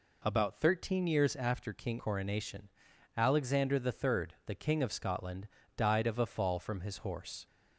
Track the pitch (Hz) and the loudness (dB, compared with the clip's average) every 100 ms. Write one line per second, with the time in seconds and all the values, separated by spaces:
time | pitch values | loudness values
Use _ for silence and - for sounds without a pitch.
0 | _ _ 107 107 104 - 160 180 - 185 | _ _ -2 0 0 2 2 2 -2 -2
1 | 175 151 143 - 120 123 - 101 120 113 | 2 4 2 2 -2 -2 -4 -6 -4 -4
2 | 110 101 98 104 - - 104 _ - - | -2 -2 0 -2 -4 -10 -16 _ -20 -20
3 | _ - 117 151 127 139 135 135 123 - | _ 0 4 4 2 0 2 2 0 0
4 | 135 107 82 - - 101 - 156 123 - | 0 0 -2 -8 -10 -4 0 0 0 -2
5 | 101 92 92 92 101 - _ - 110 110 | -2 -2 -4 -8 -10 -16 _ 0 2 4
6 | 113 113 117 - 95 90 - 101 98 - | 2 0 -2 0 0 0 -4 -4 -6 -6
7 | 101 82 - - - _ _ | -6 -6 -8 -14 -16 _ _